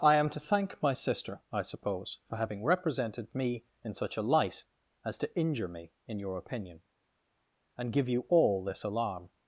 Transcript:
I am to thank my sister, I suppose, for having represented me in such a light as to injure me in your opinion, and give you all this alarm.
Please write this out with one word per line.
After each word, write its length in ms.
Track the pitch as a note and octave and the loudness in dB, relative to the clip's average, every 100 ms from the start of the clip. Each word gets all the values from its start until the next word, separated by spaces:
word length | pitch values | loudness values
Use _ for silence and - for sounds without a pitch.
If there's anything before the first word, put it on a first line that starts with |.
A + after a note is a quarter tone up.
I 120 | D3+ | 8
am 160 | D3+ D3+ | 6 4
to 80 | D3+ | -2
thank 420 | - G3+ G3 - | 0 0 0 0
my 140 | C#3+ | 0
sister, 480 | C3 - B2 - G2 _ | 2 0 0 -4 -10 _
I 100 | G#2+ | -4
suppose, 580 | F#2+ - G#2 F#2 - - _ | -4 -4 -2 -2 -6 -12 _
for 80 | A2 | -4
having 260 | A2 G2+ | -4 -2
represented 640 | A#2 F3+ B2 A#2+ A#2 A2+ G#2+ | 0 2 2 -2 -4 -4 -6
me 320 | C3+ B2+ B2 _ _ | -2 -2 -2 _ _
in 100 | A#2 | -8
such 220 | G2 G#2+ - | -4 -4 -2
a 60 | |
light 420 | G#2+ D#3 G2 - - _ _ _ | 2 2 2 -4 -18 _ _ _
as 140 | A#2 - | -8 -4
to 200 | - - | -4 0
injure 300 | D#3+ C3 F2+ | 0 0 -4
me 240 | E2+ E2+ _ - | -6 -14 _ -8
in 120 | G#2 | -6
your 180 | G2 F#2 | -4 -6
opinion, 420 | - B2 F#2 E2+ _ _ _ _ _ _ _ _ _ | -6 -8 -8 -14 _ _ _ _ _ _ _ _ _
and 180 | - B2 | -8 0
give 140 | C#3 B2 | 0 2
you 200 | B2 - | 0 4
all 340 | E3+ B2 G2 | 4 6 2
this 200 | F#2+ F2+ | -2 -4
alarm. 480 | G#2+ G#2+ A2+ F2+ F2 _ | -2 -2 -2 -4 -12 _